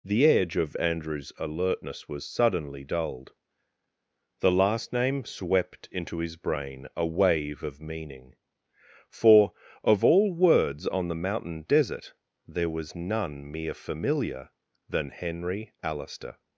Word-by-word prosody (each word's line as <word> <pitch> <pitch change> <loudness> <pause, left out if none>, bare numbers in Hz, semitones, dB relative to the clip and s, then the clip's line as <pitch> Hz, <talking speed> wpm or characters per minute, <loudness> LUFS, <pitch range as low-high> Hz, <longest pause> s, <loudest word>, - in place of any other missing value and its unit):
The 105 +8 +3
edge 95 - +4
of 80 -3 -1
Andrew's 80 -4 -2
alertness 90 +5 -3
was 70 -1 -6
suddenly 75 - 0
dulled. 70 -4 -4 1.1
The 95 - +5
last 100 +6 +2
name 130 +1 0
swept 95 -3 -2
into 85 - -5
his 85 0 -4
brain 70 -5 -5
a 85 - -1
wave 80 -4 +1
of 75 0 -6
meaning, 75 -5 -10 0.7
for 110 -2 +7 0.3
of 105 -2 +4
all 195 +2 +6
words 160 - +4
on 90 -2 -1
the 85 - -2
mountain 85 -2 -4
desert 145 - +1 0.3
there 85 -1 -2
was 80 0 -6
none 85 -6 -4
mere 80 +1 -5
familiar 65 0 -3 0.4
than 70 - -2
Henry 90 - -5
Allister. 75 -2 -7
85 Hz, 125 wpm, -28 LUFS, 75-100 Hz, 1.1 s, for